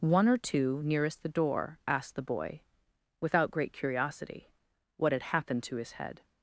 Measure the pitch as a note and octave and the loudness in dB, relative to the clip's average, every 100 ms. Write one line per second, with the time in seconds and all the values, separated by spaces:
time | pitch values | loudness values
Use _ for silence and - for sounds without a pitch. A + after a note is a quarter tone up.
0 | D#3+ F3+ G#3+ B3 - D3 C3 C#3 D3+ D3+ | 6 6 6 2 2 0 2 0 0 2
1 | D3+ - D#3+ D#3 D#3 - - D#3 - C#3 | 0 -4 -4 0 0 0 -4 -8 -2 -2
2 | - - C3 A2 D#2+ D#3 _ _ _ _ | -2 -10 -4 -4 -4 -10 _ _ _ _
3 | _ _ D#3+ E3+ D#3 D#3+ D3 - C#3 B2 | _ _ 2 2 2 0 -4 -2 -2 0
4 | C#3+ - - - - _ _ _ _ - | -2 -4 -12 -12 -16 _ _ _ _ 0
5 | D#3 C3 - E3 - B2 - A#2+ A#2 - | 2 2 0 -2 0 -4 -2 -8 -8 -8
6 | - - _ _ | -10 -10 _ _